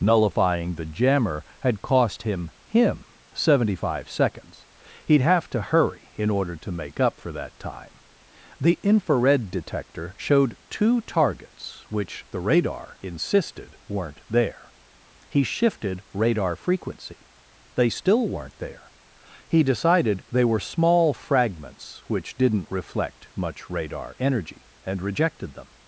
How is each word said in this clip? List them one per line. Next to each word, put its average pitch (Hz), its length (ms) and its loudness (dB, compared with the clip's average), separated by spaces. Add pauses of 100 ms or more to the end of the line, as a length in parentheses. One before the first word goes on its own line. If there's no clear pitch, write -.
Nullifying 95 680 2
the 80 120 -6
jammer 95 600 0 (140)
had 120 240 -2
cost 127 400 0
him 90 260 -4 (160)
him 220 400 0 (300)
seventy 123 400 2
five 80 340 -4
seconds. - 560 -4 (400)
He'd 147 160 4
have 165 300 2
to 117 100 -2
hurry, 131 540 0
in 107 160 0
order 92 260 -2
to - 140 -8
make 78 280 -8
up 127 220 0
for 87 120 -8
that 69 260 -10
time. - 400 -12 (600)
The 160 220 2
infrared 135 680 2
detector 87 680 -8
showed 139 400 2 (140)
two 226 300 2
targets - 880 -4
which 104 420 -6
the 92 80 -6
radar 98 600 -2
insisted - 760 -4 (140)
weren't 90 400 -6
there. 110 420 0 (580)
He 143 140 2
shifted 98 580 -2 (120)
radar 104 420 0
frequency. - 720 -6 (480)
They 123 140 2
still 214 400 0
weren't 76 300 -8
there. - 320 -12 (580)
He 160 160 4
decided 131 680 2
they 123 140 2
were 113 160 2
small 170 520 2
fragments 95 960 -4
which 98 300 -4
didn't 110 340 2
reflect 92 640 -4
much 87 340 -6
radar 76 500 -6
energy, 127 480 -2 (180)
and 95 160 -4
rejected 98 540 -4
them. - 140 -16 (180)